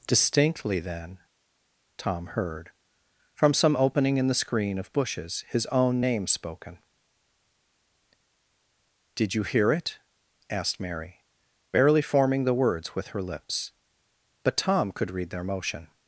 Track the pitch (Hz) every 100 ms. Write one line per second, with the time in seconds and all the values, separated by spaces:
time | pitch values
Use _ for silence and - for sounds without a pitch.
0 | - 127 - - 151 165 107 92 90 85
1 | 82 92 _ _ _ _ _ _ _ -
2 | - 87 87 - 90 80 82 _ _ _
3 | _ _ _ - 147 143 156 147 135 139
4 | 135 139 131 127 - 117 101 95 92 143
5 | 131 - 85 - - 120 - 131 127 123
6 | 127 113 92 - 82 80 - 87 _ _
7 | _ _ _ _ _ _ _ _ _ _
8 | _ _ _ _ _ _ _ _ _ _
9 | _ - 107 110 101 123 104 165 - -
10 | _ _ _ _ _ 104 90 - 90 85
11 | 82 - _ _ _ _ _ 98 139 151
12 | 143 143 135 135 127 123 127 82 - -
13 | - 104 90 80 - - - _ _ _
14 | _ _ _ _ 139 - - 190 104 -
15 | 95 92 90 92 92 95 - 82 80 _